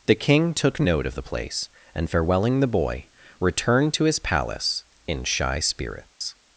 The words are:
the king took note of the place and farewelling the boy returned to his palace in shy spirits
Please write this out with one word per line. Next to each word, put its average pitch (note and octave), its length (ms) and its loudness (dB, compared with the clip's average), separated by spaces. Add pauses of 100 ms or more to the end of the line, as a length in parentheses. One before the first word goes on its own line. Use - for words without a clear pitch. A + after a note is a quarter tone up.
the A2+ 100 6
king D#3 380 2
took - 280 0
note D#2 260 2
of - 100 -4
the D2 60 -6
place - 480 -8 (240)
and E2 160 -4
farewelling F#2 520 2
the C3+ 60 2
boy C#2 400 -2 (320)
returned B2 540 2
to D#3 100 0
his D#3 160 0
palace - 640 -4 (220)
in C#2 180 -4
shy C2+ 360 -2
spirits - 760 -8 (200)